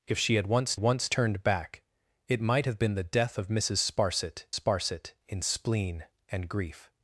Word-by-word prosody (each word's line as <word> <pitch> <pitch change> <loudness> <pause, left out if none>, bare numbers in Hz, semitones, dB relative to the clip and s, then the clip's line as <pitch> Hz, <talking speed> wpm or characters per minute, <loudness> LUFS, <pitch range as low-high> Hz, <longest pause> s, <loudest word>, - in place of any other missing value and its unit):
If - - -1
she 115 - +4
had 100 -3 +2
once 125 +3 +2
once 120 +3 +3
turned 110 -6 +1
back, - - -1 0.4
it 125 -2 +1
might 120 +5 +3
have 120 -5 -2
been 110 -3 +1
the 95 - -2
death 120 +6 0
of 105 -3 -4
Missus 110 -3 +2
Sparsit - - 0
Sparsit - - -1 0.2
in 100 - -7
spleen 95 -7 -1 0.2
and 90 -3 -5
grief. 95 -5 -6
110 Hz, 180 wpm, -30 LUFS, 95-120 Hz, 0.4 s, she